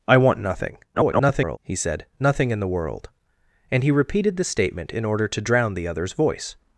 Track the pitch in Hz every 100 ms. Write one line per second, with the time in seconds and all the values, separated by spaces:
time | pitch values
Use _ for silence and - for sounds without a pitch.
0 | - 131 131 - 98 90 - - _ -
1 | 143 113 135 - 82 57 - 95 - 80
2 | - _ 135 143 127 107 98 90 80 50
3 | - _ _ _ _ _ _ 127 139 143
4 | 139 208 208 185 180 - 92 87 80 110
5 | 110 107 107 - 104 120 113 92 85 85
6 | 92 - 151 - - - _